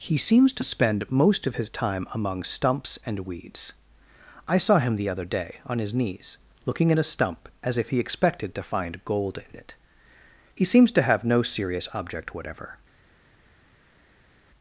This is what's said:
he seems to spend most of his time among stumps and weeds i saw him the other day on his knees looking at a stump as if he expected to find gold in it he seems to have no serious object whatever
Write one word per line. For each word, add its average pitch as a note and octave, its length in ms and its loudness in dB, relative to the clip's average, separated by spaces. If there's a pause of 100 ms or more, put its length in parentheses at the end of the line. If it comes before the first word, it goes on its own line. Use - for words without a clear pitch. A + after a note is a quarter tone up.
he D#3+ 140 0
seems B3+ 360 6
to - 100 -2
spend G#2+ 480 0
most C#3 340 4
of B2+ 120 -2
his A2 120 -4
time F#2+ 420 -4
among G2 320 -4
stumps - 600 -2
and G#2 140 -4
weeds - 540 -8 (720)
i F3+ 100 2
saw F#3 220 6
him A#2+ 160 2
the G2+ 120 -2
other F#2 180 -2
day F2+ 420 -6
on B2 100 -4
his G#2+ 160 -2
knees A2+ 460 -4 (260)
looking E3 260 0
at D#3+ 60 4
a D#3+ 60 2
stump - 440 -2 (140)
as B2 160 0
if A2+ 120 -2
he B2+ 100 0
expected A#2 560 -2
to F#2+ 80 -8
find F#2 420 -6
gold G2+ 320 -2
in - 180 -16
it - 200 -20 (800)
he F#3 100 0
seems A#3+ 280 8
to D#3 100 4
have A#2 200 2
no A#2+ 200 4
serious F2+ 500 -2
object F2 400 -8
whatever - 460 -12 (1800)